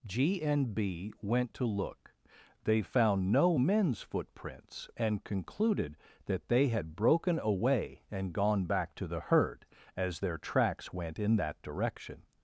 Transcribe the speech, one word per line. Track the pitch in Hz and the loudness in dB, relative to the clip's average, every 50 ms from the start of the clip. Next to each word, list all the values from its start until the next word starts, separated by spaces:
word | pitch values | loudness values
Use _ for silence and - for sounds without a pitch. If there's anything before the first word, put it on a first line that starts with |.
| - | -10
G. | 104 90 120 135 170 202 185 | -6 0 0 2 2 2 0
and | - 147 147 147 139 120 98 | 0 0 2 2 0 0 0
B. | 107 104 98 90 82 92 107 - _ | 0 0 0 -2 -4 -6 -8 -8 _
went | - 101 117 127 123 120 - | -2 0 0 0 0 -2 -4
to | - 131 | -2 -2
look, | 117 104 98 92 - - _ _ - _ _ _ - - - - - _ _ _ | 0 0 0 -2 -2 -6 _ _ -20 _ _ _ -20 -20 -20 -20 -20 _ _ _
they | 110 110 110 | 2 2 2
found | 98 - - 127 117 110 98 98 92 95 | 0 0 2 2 4 4 4 2 2 4
no | 107 135 165 180 170 | 4 4 4 4 4
men's | 135 127 165 202 220 208 160 113 - | 2 2 2 2 2 2 2 0 -2
footprints, | - - - 92 - _ _ - - 80 65 - _ _ - - - - _ | -6 -4 -4 -4 -4 _ _ -12 -10 -10 -12 -12 _ _ -16 -16 -16 -14 _
and | - 117 110 107 98 _ | -2 0 0 0 -2 _
concluded | - 107 95 85 - - - 214 233 202 120 85 73 76 _ - - - _ - | -2 -4 -4 -4 -6 -4 -2 0 0 2 0 -2 -4 -6 _ -20 -20 -20 _ -4
that | - 95 92 _ | -4 -4 -4 _
they | - 120 123 143 | 0 2 2 4
had | 127 113 107 87 80 82 | 2 2 -2 -2 -4 -4
broken | 95 107 123 156 170 - 185 165 156 | 0 4 4 4 4 2 0 -2 0
away | 104 110 101 92 104 131 139 110 80 69 - - _ _ | 0 0 0 2 2 2 2 0 -2 -4 -8 -16 _ _
and | 107 95 95 92 85 | -6 -4 -4 -4 -2
gone | 101 101 104 107 101 92 | 0 2 2 2 2 2
back | 82 101 95 87 - _ | 0 0 -2 -2 -4 _
to | - 98 | -8 -6
the | 80 85 85 | -4 -4 -6
herd, | - - 165 160 101 - - - - _ - - - - _ | 0 4 4 4 4 2 -4 -12 -20 _ -20 -20 -20 -14 _
as | - 92 92 87 - | -4 -2 -2 -2 -2
their | 101 90 82 | -2 -2 -2
tracks | 80 - - - 131 120 101 85 - - - | -4 -8 -2 0 2 2 2 0 -6 -10 -8
went | - 90 85 82 80 - | -6 -6 -6 -6 -4 -2
in | 104 104 113 | 2 2 2
that | 101 82 76 73 _ | 2 2 -2 -6 _
direction. | - 80 73 87 110 120 - - - - 71 73 - _ _ _ | -10 -8 -4 -4 -4 -4 -4 -10 -14 -14 -14 -16 -16 _ _ _